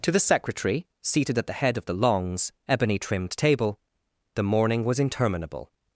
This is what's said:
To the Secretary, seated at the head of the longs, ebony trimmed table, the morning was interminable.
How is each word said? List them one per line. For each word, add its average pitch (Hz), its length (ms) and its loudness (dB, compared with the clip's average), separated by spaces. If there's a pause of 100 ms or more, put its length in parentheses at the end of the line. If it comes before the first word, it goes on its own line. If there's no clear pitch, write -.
To - 100 0
the 185 80 2
Secretary, 123 680 0 (160)
seated 135 340 0
at 113 80 -2
the - 80 -8
head 123 240 0
of 107 80 -8
the 87 80 -4
longs, 92 580 0 (160)
ebony 107 300 2
trimmed 92 340 -4
table, 120 480 0 (560)
the 107 60 0
morning 110 420 2
was 123 160 0
interminable. 90 720 -2 (240)